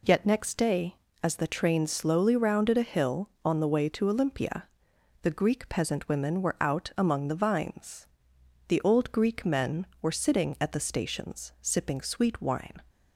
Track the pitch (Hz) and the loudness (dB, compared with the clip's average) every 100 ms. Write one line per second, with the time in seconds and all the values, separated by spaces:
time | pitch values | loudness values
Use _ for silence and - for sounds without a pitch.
0 | - 180 208 214 - - 233 180 170 - | 4 4 4 0 -2 -2 0 0 -2 -10
1 | _ _ 170 - 160 - 175 165 151 - | _ _ -4 -2 -4 0 2 2 0 -2
2 | 160 165 202 240 220 208 214 233 233 180 | 2 4 4 2 2 2 2 2 0 0
3 | 131 143 208 _ 160 160 156 151 151 - | 0 -2 -8 _ -2 0 2 2 0 0
4 | 202 220 269 - - - - _ _ _ | 0 2 0 -2 -6 -6 -12 _ _ _
5 | _ _ 175 156 202 262 - - 156 143 | _ _ -4 0 0 0 -4 -4 -2 -4
6 | - 147 143 180 185 - 151 151 - - | -2 -2 -2 -2 -4 0 0 0 -4 0
7 | 185 143 143 160 208 190 - - - - | 2 2 -2 0 0 0 -4 -10 -16 -18
8 | - _ _ _ - _ - 165 190 233 | -20 _ _ _ -20 _ 0 2 4 4
9 | - - 226 - 180 139 127 156 190 - | 2 2 0 0 0 0 0 -2 -6 -4
10 | 214 - - 277 151 - 156 151 - - | -4 0 2 2 0 -2 -2 -2 -4 -4
11 | 87 - - - - _ - - - 135 | -4 -6 -10 -12 -16 _ -2 -2 -2 -6
12 | - - 240 - 139 127 - - - _ | -6 -2 -2 0 -4 -4 -8 -18 -20 _
13 | _ | _